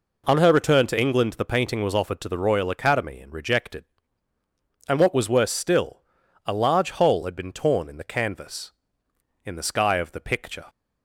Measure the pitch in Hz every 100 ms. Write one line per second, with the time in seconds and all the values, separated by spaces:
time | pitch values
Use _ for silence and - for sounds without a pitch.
0 | _ _ - 147 170 156 - 143 117 113
1 | 135 127 113 - - 120 120 113 101 101
2 | 98 95 95 87 101 101 92 92 135 143
3 | 85 65 67 78 78 120 - - _ _
4 | _ _ _ _ _ _ _ _ - 143
5 | 180 135 104 123 110 - - 170 92 -
6 | _ _ _ _ - 104 120 170 185 -
7 | 175 95 90 87 92 - 151 120 73 73
8 | - 127 113 92 76 - - _ _ _
9 | _ _ _ _ - 82 - - 104 92
10 | 85 - - 123 - - - _ _ _